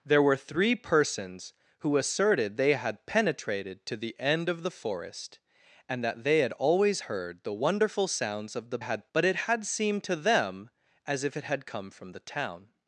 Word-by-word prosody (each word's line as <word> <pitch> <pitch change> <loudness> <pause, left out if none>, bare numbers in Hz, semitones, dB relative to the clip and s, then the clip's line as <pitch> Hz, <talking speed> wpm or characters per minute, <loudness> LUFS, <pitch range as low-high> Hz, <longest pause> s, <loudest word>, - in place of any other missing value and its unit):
There 145 0 +6
were 140 -1 +5
three 175 - +2
persons 105 - 0 0.3
who 145 -2 +2
asserted 140 - +2
they 140 +2 +5
had 110 -6 -4
penetrated 100 - -1
to 120 - -5
the 115 +1 -7
end 160 +6 +1
of 165 -1 -3
the 185 - -2
forest, - - -8 0.5
and 125 -2 -4
that 115 0 -3
they 155 +4 +5
had - - +2
always 200 +3 +3
heard 90 0 -7
the - - -5
wonderful 200 - +1
sounds 105 - -3
of 115 - -7
the 125 - -5
had, 110 -2 -6
but 160 +2 +3
it 185 0 +4
had 225 +2 0
seemed 205 -1 0
to 185 -2 -1
them 115 - +1 0.4
as 140 -1 -2
if 145 +1 -2
it 150 - -6
had 140 -2 -3
come 95 -1 -9
from 95 - -17
the - - -14
town. 90 +4 -7
145 Hz, 190 wpm, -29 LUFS, -, 0.5 s, There